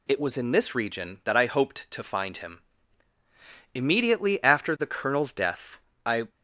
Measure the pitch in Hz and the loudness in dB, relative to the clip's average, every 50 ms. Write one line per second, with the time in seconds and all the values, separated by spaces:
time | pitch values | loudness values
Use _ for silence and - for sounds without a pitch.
0 | _ - 139 139 147 139 123 131 120 120 135 202 240 - - 127 110 101 - 98 | _ 0 0 0 0 -4 -2 -2 -2 2 2 0 0 0 -2 -4 -4 -2 -6 -8
1 | 87 87 98 - _ 113 107 120 123 117 - 143 139 139 - - - _ - - | -10 -10 -12 -6 _ 2 4 4 4 4 4 2 2 2 0 -14 -14 _ -12 -12
2 | 110 - - 98 95 95 90 - - 87 85 - _ _ _ _ _ _ _ _ | -10 -6 -4 -4 -4 -4 -8 -12 -12 -14 -14 -18 _ _ _ _ _ _ _ _
3 | _ _ _ _ _ _ _ _ - - - - _ _ _ 127 127 143 175 233 | _ _ _ _ _ _ _ _ -20 -20 -20 -20 _ _ _ -4 0 2 2 2
4 | 233 233 233 190 208 202 202 - - 135 147 143 - - 156 - 151 - - - | 4 2 2 2 2 0 0 2 4 4 4 4 2 -4 -2 -2 -4 -6 -6 -4
5 | - 139 139 143 151 127 - - 95 87 90 - - - - - _ _ _ _ | -2 0 0 0 0 -2 -2 -2 -2 -2 -2 -6 -14 -20 -20 -20 _ _ _ _
6 | _ 113 117 117 117 - _ _ | _ -2 -2 -2 -2 -6 _ _